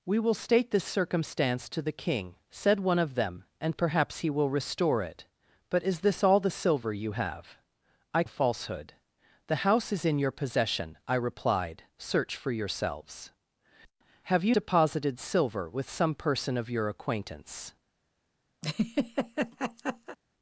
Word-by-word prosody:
"We 195 +4 +2
will 225 0 +3
state 235 +3 +3
this 200 -4 +3
circumstance 155 - 0
to 160 - -3
the 155 0 -2
king," 95 -11 -3
said 205 0 +3
one 185 -2 +3
of 165 -5 +1
them, 95 -7 -2
"and 160 0 -2
perhaps 165 -3 +1
he 160 - +1
will 145 -1 +2
restore 140 -1 +1
it. - - -11 0.4
But 180 -1 +2
is 185 -2 0
this 205 +2 +2
all 195 +1 +8
the 195 -1 +1
silver 145 - +1
you 105 +1 -4
have?" - - -5 0.5
I 165 +1 +3
a - - -9
falsehood. 125 -5 -2 0.5
The 155 +5 0
house 220 +3 +4
is 185 -5 -2
in 150 -3 +3
your 135 -1 +2
possession, 115 - -1
I 130 - +3
replied, 90 -8 -1 0.2
search - - -1
for 135 - -3
yourselves. 110 -4 -5 0.9
"Have 180 0 +2
you 235 +3 +5
deposited 155 - +3
silver 85 -6 0
with 135 +6 -5
some 160 -3 +1
person 140 -4 -1
of 120 0 -4
your 110 -3 0
acquaintance?" 100 - -7
150 Hz, 145 wpm, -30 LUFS, 120-180 Hz, 0.9 s, all